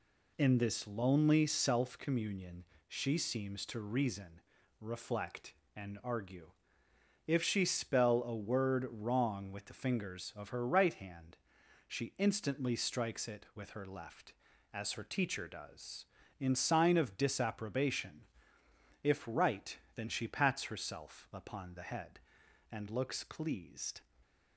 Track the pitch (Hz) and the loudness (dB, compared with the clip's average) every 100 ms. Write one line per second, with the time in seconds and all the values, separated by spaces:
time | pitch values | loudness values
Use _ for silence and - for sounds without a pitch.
0 | _ _ _ - 139 123 117 - 107 104 | _ _ _ 2 6 6 4 0 -6 0
1 | 123 143 151 156 151 - - 120 127 - | 4 6 6 6 4 2 2 2 0 -4
2 | - 127 107 98 90 87 - - _ - | -2 0 0 -4 -8 -12 -14 -20 _ -4
3 | 135 160 - 110 101 98 - 117 104 120 | 0 0 0 -4 -4 -6 -6 -6 -2 0
4 | 139 95 90 82 _ _ _ _ 110 117 | 0 -2 -12 -18 _ _ _ _ -8 -8
5 | - 113 87 - - _ _ 104 101 101 | -2 -2 -2 -8 -18 _ _ -12 -10 -8
6 | 123 117 101 92 80 _ _ _ _ _ | -4 -4 -4 -14 -16 _ _ _ _ _
7 | _ _ - 165 - 208 180 - - 131 | _ _ 0 2 2 2 2 0 2 6
8 | 123 120 120 113 104 127 131 131 123 107 | 6 6 2 -4 0 2 4 2 -2 -4
9 | 107 127 120 101 98 98 - - 131 120 | 0 2 2 0 -6 -8 -10 -4 0 0
10 | 101 90 - 104 101 123 123 180 190 - | -2 -8 -10 -10 -6 -4 4 4 4 0
11 | 95 85 82 - _ _ _ - _ - | -12 -12 -16 -20 _ _ _ -20 _ -6
12 | 117 - 202 202 139 139 127 117 - 127 | -6 2 2 2 -2 -2 0 0 0 0
13 | 113 104 - 104 - - 101 107 95 95 | -2 -2 -8 -10 -12 -14 -12 -10 -10 -10
14 | 80 - - _ _ _ _ 104 104 - | -12 -16 -20 _ _ _ _ -8 -6 -6
15 | 104 - 180 - 82 85 73 - - - | -4 -2 -2 -2 -6 -10 -14 -16 -14 -14
16 | - _ - _ 131 131 - 160 170 175 | -16 _ -20 _ 0 0 4 6 6 6
17 | 127 95 139 - 117 - 110 120 143 - | 2 0 0 2 -2 -2 -4 0 0 -2
18 | 98 76 - _ _ _ _ _ _ _ | -6 -16 -20 _ _ _ _ _ _ _
19 | 143 143 - 117 170 98 - - _ - | 2 2 0 2 2 2 -8 -16 _ -8
20 | 110 - 113 - 143 127 - 110 - 92 | -6 -4 -4 4 4 4 -8 -6 -6 -8
21 | 76 - - 95 - 104 90 87 90 113 | -12 -18 -14 -12 -8 -8 -8 -10 -8 -8
22 | 82 - _ _ _ _ _ 110 101 120 | -8 -16 _ _ _ _ _ -8 -4 -2
23 | 127 - - - 156 110 80 - - - | -2 -6 -10 -6 -4 -4 -6 -10 -10 -10
24 | _ _ _ _ _ | _ _ _ _ _